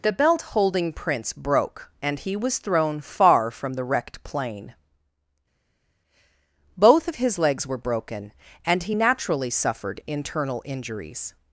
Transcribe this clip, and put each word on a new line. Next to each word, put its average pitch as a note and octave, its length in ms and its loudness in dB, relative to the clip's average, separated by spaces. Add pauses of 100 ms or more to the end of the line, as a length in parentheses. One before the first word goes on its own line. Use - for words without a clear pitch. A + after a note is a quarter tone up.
The G#3+ 80 2
belt D#4 420 2
holding F#3 400 2
Prince B2+ 380 -4
broke C#3 600 -2 (100)
and C#3+ 160 -2
he F#3+ 180 -4
was A#3+ 220 -2
thrown D#3 440 0
far C#3 500 4
from C3 220 -6
the B2+ 100 -4
wrecked B2 400 -4
plane. A#2 500 -6 (2000)
Both B3 300 8
of D#4+ 80 -8
his A#3+ 220 -2
legs D3 280 2
were C3 120 -4
broken A2+ 540 -6 (320)
and F3 180 0
he G3+ 120 -4
naturally G#3 580 0
suffered A2 560 -4
internal C#3+ 580 -6
injuries. A#2 720 -10 (180)